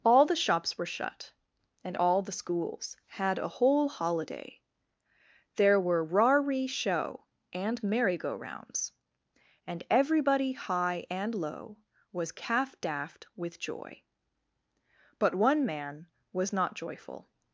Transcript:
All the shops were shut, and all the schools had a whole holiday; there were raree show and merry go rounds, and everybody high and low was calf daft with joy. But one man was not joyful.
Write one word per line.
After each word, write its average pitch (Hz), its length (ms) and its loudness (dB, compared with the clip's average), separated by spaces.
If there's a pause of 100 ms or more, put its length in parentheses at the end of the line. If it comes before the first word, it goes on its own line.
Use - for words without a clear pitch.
All 254 220 8
the 330 100 0
shops - 420 0
were 175 80 -4
shut, - 480 -8 (500)
and 131 120 -8
all 180 260 4
the 185 100 -8
schools - 640 -4 (120)
had 190 300 -2
a 170 100 -2
whole 277 420 4
holiday; - 720 -4 (960)
there 202 240 6
were 175 240 2
raree 262 640 4
show - 580 -2 (260)
and 208 300 -4
merry 208 340 0
go 135 200 -4
rounds, - 560 -10 (760)
and 170 240 -6
everybody 277 600 2
high 180 580 -4
and 196 240 -4
low 160 440 -6 (340)
was 170 220 -4
calf 262 480 -4
daft 151 460 -6 (100)
with 170 200 -8
joy. - 460 -10 (1120)
But 196 180 2
one 262 300 2
man 147 420 -6 (260)
was 185 180 -2
not 190 240 -2
joyful. - 540 -12 (240)